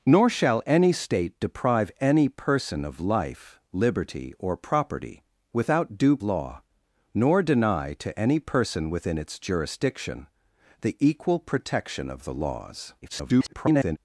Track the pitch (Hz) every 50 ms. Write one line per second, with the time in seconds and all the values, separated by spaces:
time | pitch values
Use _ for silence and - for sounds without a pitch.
0 | _ 131 143 190 233 240 - - 185 135 113 113 - - 147 170 180 180 165 -
1 | - - 127 95 90 87 _ _ - 95 _ - - 127 120 113 107 - - _
2 | 135 135 147 156 147 127 - - - - 139 127 - - 90 76 71 73 65 71
3 | 85 98 107 107 82 69 64 - - - - _ _ _ - 92 113 120 110 98
4 | 82 - - 71 65 65 - _ - 92 87 - - - 151 151 143 _ - 65
5 | 64 110 98 - _ _ _ _ _ _ - 117 117 - 151 165 170 - 110 98
6 | 123 139 147 - 98 104 98 82 69 64 62 - _ _ _ _ _ _ _ _
7 | _ _ _ 98 117 139 170 196 180 147 147 120 113 107 98 78 69 71 73 _
8 | - 95 - - 107 120 151 160 _ - - 131 110 - - 90 80 78 85 85
9 | - 92 82 78 78 - - - - - 92 85 78 - - - - 131 - -
10 | - - 65 60 69 _ _ _ _ _ _ _ _ _ _ _ - 113 - _
11 | 139 147 156 _ - 185 175 165 _ - - 131 _ - 143 113 - - - -
12 | 69 65 65 64 - 73 65 67 78 71 64 57 50 50 - - - - - _
13 | - - - - 76 - 123 127 - - - - - 160 156 143 131 - 78 -